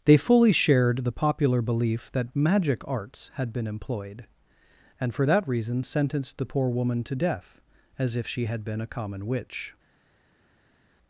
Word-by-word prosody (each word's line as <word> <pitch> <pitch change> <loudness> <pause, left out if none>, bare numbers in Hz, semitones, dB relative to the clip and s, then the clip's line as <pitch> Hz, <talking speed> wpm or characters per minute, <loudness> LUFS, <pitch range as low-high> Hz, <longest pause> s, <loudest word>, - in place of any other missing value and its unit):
They 150 0 +11
fully 235 - +6
shared 125 -7 +4
the 125 - 0
popular 145 -2 +1
belief 115 0 -1
that 125 -1 -3
magic 155 - +2
arts 125 -8 -6
had 130 -5 -4
been 120 -3 -3
employed, 105 +1 -7 0.7
and 125 -2 -2
for 135 +4 +1
that 195 +8 +3
reason 120 +1 -2
sentenced 145 0 -2
the 135 - -3
poor 130 -2 -1
woman 120 -1 -1
to 135 - -5
death 135 - -3 0.4
as 125 -3 -1
if 120 -2 -3
she 120 - -3
had 115 -1 -5
been 110 0 -5
a 115 - -6
common 100 -4 -8
witch. 125 +2 -5
125 Hz, 160 wpm, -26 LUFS, 115-140 Hz, 0.7 s, They